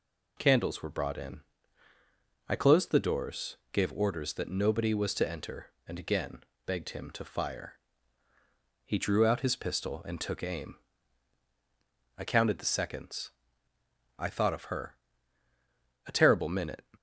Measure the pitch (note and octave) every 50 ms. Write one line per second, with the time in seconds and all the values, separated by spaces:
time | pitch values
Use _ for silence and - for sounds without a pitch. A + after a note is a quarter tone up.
0 | _ _ _ _ _ _ _ _ - C#3+ C3+ A#2+ G2 E2 D2+ - - D#2 D2+ -
1 | D2 C#2+ C#2+ - C#2 C#2 - D#2+ _ _ _ _ _ _ _ _ - - _ _
2 | _ _ _ _ _ _ _ _ _ - - - - C#3 D3 F3+ - - - C3+
3 | - F#2 D#2+ C#2 C2 C2+ - - - - - _ _ _ - G2+ F#2+ D#2+ - -
4 | G#2 G2+ E2 E2+ D2 - - - F2 - F#2 G2 G#2 G#2+ G#2+ A2+ A2 A2 G#2+ G#2
5 | G2+ G2 - - - D#2+ E2 D#2+ - - C#2 C2+ - - _ _ _ - E2+ E2+
6 | E2+ - G#2 F#2+ E2 - - - - _ _ _ _ - F#2 F2 D#2 - - -
7 | C#2+ C#2+ - - F#2 - - - D#2+ D2 C2+ A#1+ - - - _ _ _ _ _
8 | _ _ _ _ _ _ _ _ _ _ _ _ _ _ _ _ _ _ G#2+ F#2+
9 | - - G2+ G#2 A2 A2+ A#2+ A#2+ - B2+ - - - F2+ - - - - C#2+ D#2+
10 | - F2 F2 E2+ - - E2 - - F2+ F2+ D#2 C2+ - - _ _ _ _ _
11 | _ _ _ _ _ _ _ _ _ _ _ _ _ _ _ _ _ _ _ _
12 | _ _ _ - F#2 - - A2+ A#2 A2 F#2+ - - - - - F2+ - - C#2
13 | C#2+ - - - - - _ _ _ _ _ _ _ _ _ _ _ _ _ _
14 | _ _ _ - E2+ - - - A2 G2 E2 D#2 - - - D2 - - _ _
15 | _ _ _ _ _ _ _ _ _ _ _ _ _ _ _ _ _ _ _ _
16 | _ - - - D#3+ C#3+ A2+ E2+ E2 D#2 F2+ F#2+ F2 D2+ - - _ _ - _